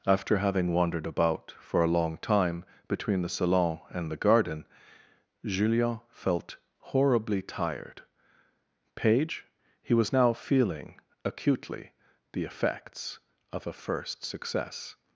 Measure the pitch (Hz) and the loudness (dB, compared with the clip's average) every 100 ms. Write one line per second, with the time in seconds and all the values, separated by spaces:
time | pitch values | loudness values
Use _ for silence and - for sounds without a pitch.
0 | - 98 - 98 101 95 90 87 87 82 | 2 2 4 2 2 2 2 2 2 0
1 | 82 80 82 80 - - - 90 82 85 | -4 2 2 2 -8 -20 -2 2 4 2
2 | 82 80 - 104 90 85 - - _ - | 0 -4 0 2 2 -2 -12 -20 _ -4
3 | - 95 87 - 90 92 85 80 - 92 | 0 0 -2 -2 2 2 2 -2 -8 -8
4 | 82 78 104 113 90 80 - - - - | -6 0 4 4 2 -6 -12 -20 -20 -20
5 | _ _ _ _ 107 95 107 117 120 117 | _ _ _ _ -4 0 2 2 0 -4
6 | _ - - 87 - - _ _ - 135 | _ -4 -2 -2 -4 -20 _ _ -2 2
7 | 139 120 110 98 - - 85 67 50 - | 4 2 2 -4 -4 -4 -4 -4 -10 -16
8 | - _ _ _ _ _ _ _ _ - | -20 _ _ _ _ _ _ _ _ 0
9 | 113 117 165 - - _ _ _ - 117 | 2 2 0 -6 -14 _ _ _ 2 2
10 | 107 131 123 117 - 135 110 78 - - | 4 4 2 2 0 2 2 -2 -10 -18
11 | _ _ - - - 135 - 53 - _ | _ _ -8 -2 0 0 -2 -10 -12 _
12 | _ _ _ - 80 - 113 - - - | _ _ _ -6 -6 -2 -2 -2 -14 -14
13 | - - _ _ _ 87 87 - - 80 | -14 -14 _ _ _ -8 -8 -8 -6 -6
14 | - - - - - 101 65 - - - | -6 -12 -12 -10 -6 -4 -6 -12 -16 -18
15 | _ | _